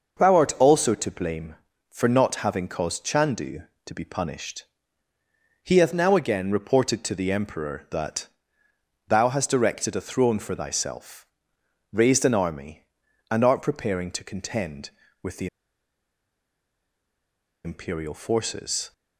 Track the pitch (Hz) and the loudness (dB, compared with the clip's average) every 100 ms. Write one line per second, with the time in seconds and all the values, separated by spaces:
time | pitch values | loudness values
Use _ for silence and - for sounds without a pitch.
0 | _ _ 185 180 139 - 131 156 - 104 | _ _ 6 6 4 6 6 8 4 0
1 | 104 - 85 80 80 - _ _ _ - | -4 -4 -4 -4 -10 -16 _ _ _ -2
2 | 120 127 123 - 107 98 90 - 85 - | 2 4 4 0 -2 -2 -6 -4 -4 -4
3 | - 147 156 113 67 76 - _ - - | -2 0 0 -2 -6 -10 -16 _ -14 -12
4 | 85 - 85 71 - - - _ _ _ | -8 -6 -6 -6 -12 -14 -20 _ _ _
5 | _ _ _ _ _ _ - 180 165 175 | _ _ _ _ _ _ 2 4 4 2
6 | 180 196 135 101 95 101 - 131 123 110 | 2 2 2 -2 0 -2 2 2 2 -4
7 | - 92 92 98 101 - 76 69 - 82 | -4 -4 -2 -2 -4 -6 -8 -8 -8 -6
8 | 76 - - _ _ _ _ _ _ _ | -6 -8 -14 _ _ _ _ _ _ _
9 | _ 110 123 139 131 135 110 - - 98 | _ 2 2 0 0 2 2 0 -6 -6
10 | - - 123 107 - 87 71 - - 60 | -6 0 2 2 -4 -8 -6 -6 -6 -10
11 | - - _ _ _ _ _ _ _ 104 | -16 -20 _ _ _ _ _ _ _ 2
12 | 120 131 135 110 90 73 71 82 _ _ | 4 4 2 2 0 -4 -14 -20 _ _
13 | _ _ _ 113 123 135 - - 110 92 | _ _ _ 2 4 4 -2 -4 -4 -2
14 | 90 - - 98 - 117 87 71 - _ | -4 -10 -10 -12 -6 -6 -6 -10 -16 _
15 | _ _ 92 - 92 _ _ _ _ _ | _ _ -12 -8 -10 _ _ _ _ _
16 | _ _ _ _ _ _ _ _ _ _ | _ _ _ _ _ _ _ _ _ _
17 | _ _ _ _ _ _ 82 82 - 82 | _ _ _ _ _ _ -14 -10 -8 -6
18 | 78 73 - 113 - - - - - _ | -6 -10 -2 -2 -2 -10 -8 -8 -8 _
19 | _ | _